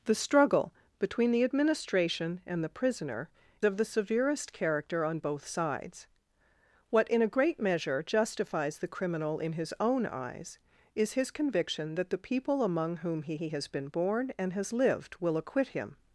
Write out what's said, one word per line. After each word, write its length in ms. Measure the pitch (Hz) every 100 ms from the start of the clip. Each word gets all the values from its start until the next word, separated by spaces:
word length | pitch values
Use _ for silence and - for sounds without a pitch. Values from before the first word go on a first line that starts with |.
The 100 | -
struggle 580 | 214 - 285 285 160 - _ _ _
between 320 | 196 - 240
the 120 | 233
administration 960 | 247 269 302 302 - 190 170 - 165 180
and 180 | - 175
the 60 | 156
prisoner 600 | - 262 - 147 110 151 _ _ _
of 140 | 208 196
the 80 |
severest 640 | 220 226 196 226 269 294 -
character 540 | - 170 151 - 170
on 140 | 156 165
both 280 | 147 147 -
sides. 600 | - 160 131 - - - _ _ _ _ _ _ _ _
What 200 | 220 220
in 120 | 233
a 60 | 220
great 320 | 262 302 -
measure 420 | 202 170 160 135
justifies 800 | 160 220 220 - 196 175 147 -
the 80 | 180
criminal 520 | - 185 165 156 156
in 140 | 165
his 220 | 160 160 -
own 280 | 220 262 214
eyes, 500 | 131 123 - - - _ _ _
is 180 | - 214
his 160 | 262 262
conviction 640 | - 294 190 160 - 156
that 140 | 160 180
the 80 | 185
people 460 | - 247 269 277
among 340 | 262 165 165 170
whom 260 | 175 160
he 140 | 151
he 140 | 156 160
has 200 | 151 -
been 200 | 143 139
born 440 | 165 180 220 262 -
and 140 | 185
has 220 | 185 196
lived 420 | 233 254 113 - -
will 180 | 170 156
acquit 300 | - 269 262
him. 280 | 147 104 - _